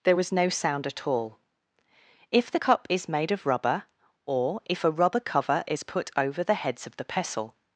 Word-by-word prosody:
There 180 -1 +6
was 180 +1 0
no 180 -1 +3
sound 140 -5 0
at 140 - -8
all 110 -2 -2 0.9
if 240 +1 +4
the 340 - +2
cup 255 -8 +4
is 180 0 0
made 155 +1 -1
of 200 -5 -1
rubber, 130 -3 +1 0.4
or 130 -3 0
if 180 0 -2
a 165 - +5
rubber 180 +8 +3
cover 140 - +1
is 150 -1 -3
put 185 - -4
over 140 +5 +1
the 215 +4 +3
heads 130 - -4
of - - -15
the - - -7
pestle. 115 -12 -4
165 Hz, 200 wpm, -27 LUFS, 140-185 Hz, 0.9 s, There